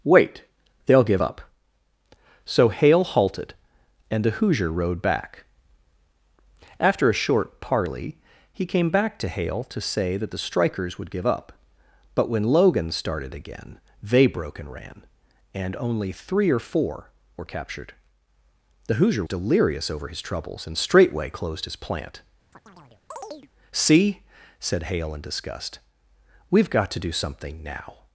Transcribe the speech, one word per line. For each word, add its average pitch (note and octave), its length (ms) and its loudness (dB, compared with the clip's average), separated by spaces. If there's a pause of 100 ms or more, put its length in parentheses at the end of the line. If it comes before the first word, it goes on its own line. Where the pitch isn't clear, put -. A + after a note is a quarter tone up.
Wait - 400 6 (440)
they'll C3 160 8
give G2 200 2
up." B1 200 -2 (1040)
So B2 240 4
Hale D#3 360 4
halted - 500 0 (560)
and A2 140 0
the - 140 0
Hoosier A#2 320 2
rode F2 320 -2
back. D#2 420 -2 (1400)
After E3+ 300 4
a - 100 0
short - 400 0
parley F#2 560 -4 (360)
he F#3 120 -4
came E3+ 260 0
back G#3 280 0
to G2 100 -4
Hale F#2 360 -4
to - 160 -8
say F#2 360 -2
that G#2 140 -6
the - 80 -8
strikers G2 600 -2
would F2 120 -10
give F#2 160 -4
up, - 260 -2 (600)
but A#2 140 2
when G#2+ 160 0
Logan B2+ 460 2
started C#2+ 440 -6
again, - 440 -16 (240)
they B2 240 6
broke D#2 320 -4
and C#2+ 140 -12
ran, - 320 -16 (500)
and F#2+ 220 -4
only A2 340 -2
three F#3 400 0
or A#2+ 80 4
four - 520 -4 (260)
were - 80 -10
captured. - 480 -10 (960)
The A2+ 60 2
Hoosier C3+ 300 2
delirious F#2+ 640 0
over D2+ 180 -6
his E2 120 -12
troubles - 460 -8
and D#2+ 120 -8
straightway A2+ 520 4
closed D#2+ 360 -8
his - 100 -14
plant. - 460 -10 (1500)
"See," F#3 500 2 (380)
said E2+ 240 -4
Hale E2 300 -4
in D2 80 -12
disgust. - 580 -12 (680)
"We've G3+ 200 4
got G2+ 220 0
to F2+ 140 -6
do E2+ 60 -2
something D2+ 500 -8
now." - 360 -12 (160)